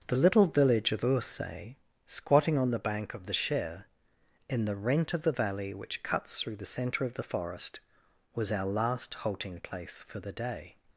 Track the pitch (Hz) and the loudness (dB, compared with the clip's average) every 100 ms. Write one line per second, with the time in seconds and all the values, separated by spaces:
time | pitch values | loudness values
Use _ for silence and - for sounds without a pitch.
0 | - 127 165 220 185 147 135 113 107 110 | 0 4 6 8 6 6 6 6 2 0
1 | 123 131 - - 90 87 98 - _ _ | 2 2 0 -6 -6 -8 -12 -16 _ _
2 | - - - 143 160 147 127 113 110 107 | -14 -14 4 4 6 2 2 0 -2 -4
3 | 104 107 95 101 - 143 85 87 - _ | -6 -8 -4 -4 0 -2 -2 -8 -14 _
4 | _ _ _ _ - 123 107 101 110 151 | _ _ _ _ -4 -2 0 0 2 2
5 | 160 165 160 135 107 98 98 98 104 - | 2 0 0 2 0 -2 -6 -8 -8 -10
6 | - - - - - 104 98 - 123 - | -2 -4 -4 -8 -8 -8 -8 -4 -4 -2
7 | 127 - - 107 87 87 - - _ _ | -4 -4 -4 -2 -2 -6 -10 -12 _ _
8 | _ _ _ - 101 98 95 104 117 123 | _ _ _ -4 0 0 0 2 2 0
9 | - - 110 98 98 87 - 92 87 - | -6 -4 -4 -4 -8 -10 -8 -8 -8 -12
10 | - 104 95 95 123 92 - - _ | -10 -8 -8 -6 -6 -6 -10 -20 _